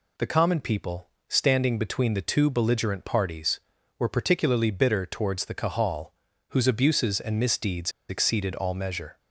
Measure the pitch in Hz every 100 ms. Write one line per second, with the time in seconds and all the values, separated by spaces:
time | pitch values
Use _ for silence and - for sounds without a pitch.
0 | _ _ 120 156 170 170 - 104 92 87
1 | - _ _ - 139 131 127 113 104 -
2 | 120 101 - - 147 123 113 120 110 98
3 | - 117 92 80 80 - _ _ _ _
4 | 120 123 - 180 147 120 113 95 131 101
5 | 90 - 104 95 - 101 101 117 104 78
6 | 80 _ _ _ _ 131 123 113 139 151
7 | 107 98 - 110 117 - 104 87 87 -
8 | - 95 - 110 95 90 92 92 95 85
9 | 78 - _